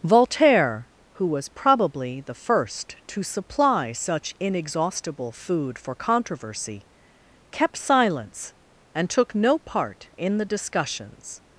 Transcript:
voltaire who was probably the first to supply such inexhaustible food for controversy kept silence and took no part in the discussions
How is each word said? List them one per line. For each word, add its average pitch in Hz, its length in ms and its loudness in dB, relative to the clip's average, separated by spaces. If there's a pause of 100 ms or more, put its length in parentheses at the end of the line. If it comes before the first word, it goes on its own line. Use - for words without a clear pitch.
voltaire 190 840 4 (220)
who 190 160 -2
was 147 200 -2
probably 143 720 2
the 131 120 -12
first - 640 -2 (100)
to - 160 -8
supply 190 720 0
such 156 480 -4
inexhaustible 156 920 -4
food 143 460 -4
for - 160 -10
controversy 120 960 -4 (640)
kept - 260 -2
silence 180 800 0 (400)
and 170 160 -2
took - 240 0
no 233 240 2
part - 580 -6
in 202 220 -2
the 214 60 -2
discussions - 1000 -6 (160)